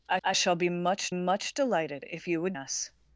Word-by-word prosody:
I 185 Hz, -, +3 dB
I 190 Hz, -, +3 dB
shall 185 Hz, -1 st, +5 dB
be 175 Hz, 0 st, +2 dB
much 175 Hz, +2 st, 0 dB
much 180 Hz, +2 st, -1 dB
delighted 160 Hz, -, 0 dB
if 170 Hz, +1 st, -9 dB
you 165 Hz, -2 st, 0 dB
would 190 Hz, +2 st, -1 dB
us. 135 Hz, 0 st, -4 dB
180 Hz, 210 wpm, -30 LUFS, 170-190 Hz, -, shall